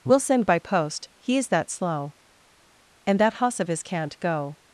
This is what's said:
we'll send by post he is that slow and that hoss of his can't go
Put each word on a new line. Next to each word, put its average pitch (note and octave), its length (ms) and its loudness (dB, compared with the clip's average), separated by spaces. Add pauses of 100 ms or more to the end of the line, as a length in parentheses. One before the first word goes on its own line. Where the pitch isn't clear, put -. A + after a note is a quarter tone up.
we'll B3+ 160 6
send B3+ 260 2
by F3 140 4
post D#3+ 580 -2
he B3 200 -2
is C4+ 120 -2
that E3+ 200 0
slow D3+ 460 -6 (880)
and G3 140 2
that G#3+ 160 4
hoss B3 240 -2
of F3 80 -2
his E3 160 -4
can't D#3+ 380 -6
go D3+ 400 -4 (140)